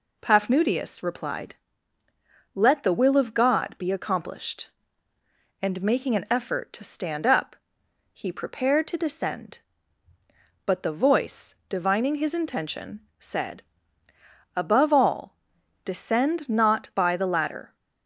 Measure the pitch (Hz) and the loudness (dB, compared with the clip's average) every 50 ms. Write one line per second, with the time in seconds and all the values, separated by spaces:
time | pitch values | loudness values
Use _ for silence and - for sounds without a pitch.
0 | _ _ _ _ - - 214 208 208 - 240 294 339 233 180 - - - - - | _ _ _ _ 2 4 4 4 4 4 2 2 2 2 0 -2 -2 -4 -4 -4
1 | - 175 175 - - 147 - - - - - _ _ _ _ _ _ _ _ _ | -6 -8 -6 -6 -8 -8 -6 -8 -10 -12 -16 _ _ _ _ _ _ _ _ _
2 | - _ _ _ _ _ _ _ _ _ _ 196 202 247 302 - - 190 175 180 | -20 _ _ _ _ _ _ _ _ _ _ 4 4 4 4 4 2 0 2 4
3 | 254 269 269 277 247 220 - 220 233 254 226 165 - - - _ 185 180 190 185 | 4 4 6 4 2 2 0 2 2 4 2 0 -2 -4 -10 _ -4 -4 -4 -4
4 | - - 190 175 - - - - - - - - - - _ _ _ _ _ _ | -2 -2 -2 -2 -2 -8 -12 -10 -8 -10 -8 -8 -12 -14 _ _ _ _ _ _
5 | _ _ _ _ _ _ _ _ _ _ _ _ - 196 185 180 185 208 233 262 | _ _ _ _ _ _ _ _ _ _ _ _ -4 -4 -2 -2 0 0 0 0
6 | 262 277 233 190 - _ - 247 - - 156 135 - _ - - 196 - - - | 0 0 -2 -2 0 _ -2 -2 -2 -4 -4 -4 -4 _ -14 -8 -6 -6 -4 -4
7 | - 165 151 151 165 247 262 - - _ - _ _ _ _ _ _ _ _ _ | -4 -4 -4 -2 2 2 2 2 2 _ -20 _ _ _ _ _ _ _ _ _
8 | _ _ _ - - 190 175 - - - - - 254 262 285 311 302 - - 320 | _ _ _ -8 -6 -6 -6 -6 -10 -10 -6 -2 0 2 2 2 0 -2 -4 -4
9 | 330 302 - - 196 160 - 82 - - - - _ _ _ _ _ _ _ _ | -2 -4 -2 -2 -4 -6 -6 -6 -14 -18 -20 -20 _ _ _ _ _ _ _ _
10 | _ _ _ _ _ _ _ _ _ _ _ _ _ - 185 - - 165 151 156 | _ _ _ _ _ _ _ _ _ _ _ _ _ -2 -2 0 -2 -6 -2 2
11 | 226 285 262 170 - - - - - - - _ _ _ - 185 165 190 196 220 | 4 4 4 4 2 -2 -6 -6 -6 -6 -8 _ _ _ -6 -2 0 2 2 2
12 | 240 277 302 285 302 302 320 339 330 311 - 190 156 156 - - - - 208 214 | 2 0 0 0 0 -2 0 -2 -2 -2 -4 -6 -6 -6 -8 -8 -10 -10 -12 -14
13 | _ _ _ _ - - - 170 131 98 - - _ _ _ _ _ _ _ _ | _ _ _ _ -8 -4 -4 -4 -4 -6 -10 -14 _ _ _ _ _ _ _ _
14 | _ _ _ _ _ - - _ _ _ _ 175 175 156 208 247 302 294 302 277 | _ _ _ _ _ -20 -20 _ _ _ _ -6 0 2 4 4 4 6 6 4
15 | 233 160 - - - - _ _ _ _ _ _ _ _ _ _ _ - 180 - | 4 4 2 -2 -10 -16 _ _ _ _ _ _ _ _ _ _ _ -4 -2 -2
16 | - - 226 233 262 294 339 339 285 - 214 226 226 214 220 220 - - _ 214 | 0 0 2 2 2 0 0 -2 -2 -2 0 2 4 4 2 0 -4 -6 _ 0
17 | 180 175 175 175 190 185 180 165 156 - - - - - _ _ _ _ _ _ | 2 2 2 0 0 0 0 0 -2 -2 -6 -10 -14 -16 _ _ _ _ _ _
18 | _ | _